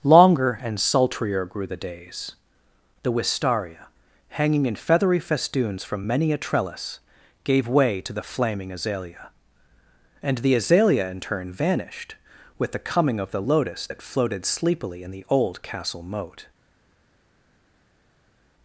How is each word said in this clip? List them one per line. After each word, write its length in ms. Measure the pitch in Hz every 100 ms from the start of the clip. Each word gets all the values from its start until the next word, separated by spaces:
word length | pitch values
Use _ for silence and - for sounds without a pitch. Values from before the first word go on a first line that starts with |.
Longer 560 | 139 160 185 151 131 110
and 160 | 123 104
sultrier 640 | - 139 127 - 107 98
grew 220 | 90 104 95
the 100 | 90
days; 580 | 92 87 87 - - - _ _ _ _ _ _
the 80 | 131
wistaria, 800 | 117 107 - 143 117 90 82 - _ _ _ _
hanging 360 | - 151 151
in 100 | 131
feathery 440 | 107 - 165 190 180
festoons 640 | - 147 - 139 113 95
from 240 | - 98 104
many 260 | 127 160
a 60 | 147
trellis, 640 | - 135 92 85 - - _ _ _ _
gave 240 | - 135 117
way 320 | 135 131 98
to 140 | -
the 80 | 104
flaming 500 | - - 117 101 95
azalea, 580 | 92 110 98 87 87 - _ _ _ _ _ _ _ _ _
and 160 | 147 127
the 160 | 131
azalea 560 | 123 104 175 220 127 92
in 100 | 92
turn 320 | - 98 90
vanished 640 | 92 160 156 85 - - - _ - - _
with 140 | 120
the 80 | -
coming 400 | - 175 156 110
of 120 | 98
the 100 | 101
lotus 480 | 104 156 104 87 -
that 160 | -
floated 420 | - 139 120 101
sleepily 580 | - - 170 170 98 90
in 100 | 90
the 120 | 95 -
old 320 | 135 107 90
castle 400 | - 95 85 87
moat. 460 | 87 104 85 - - _ _ _ _ _ _ _ _ _ _ _ _ _ _ _ _ _ _ _ _ _